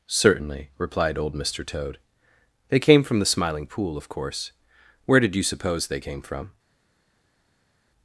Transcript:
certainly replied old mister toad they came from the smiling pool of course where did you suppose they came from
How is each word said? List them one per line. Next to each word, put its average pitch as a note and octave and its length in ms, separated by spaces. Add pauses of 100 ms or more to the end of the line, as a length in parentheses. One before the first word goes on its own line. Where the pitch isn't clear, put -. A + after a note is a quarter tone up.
certainly D2 720
replied D#2+ 400
old D2+ 160
mister D2 280
toad C#2+ 360 (680)
they C3+ 100
came D3 240
from A#2+ 160
the G2 60
smiling D#2+ 420
pool F2 300
of D2 120
course - 420 (540)
where C3 140
did G#2+ 160
you F#2+ 80
suppose E2+ 460
they C#2+ 120
came C#2 220
from C#2 320 (1500)